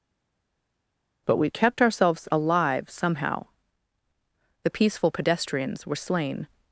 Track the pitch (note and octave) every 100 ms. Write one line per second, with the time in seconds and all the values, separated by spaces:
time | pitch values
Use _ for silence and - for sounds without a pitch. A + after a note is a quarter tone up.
0 | _ _ _ _ _ _ _ _ _ _
1 | _ _ - A2 D3 - A#3 - A#3+ -
2 | F3+ D#3+ - D#3 D#3 F3 D#3 C3 - -
3 | F3 D3+ C#3 - - _ _ _ _ _
4 | _ _ _ _ _ _ E3+ - G#3+ -
5 | E3 - - E3+ - C#3 C3+ - - D3
6 | - F3+ C#3+ - D3+ _ _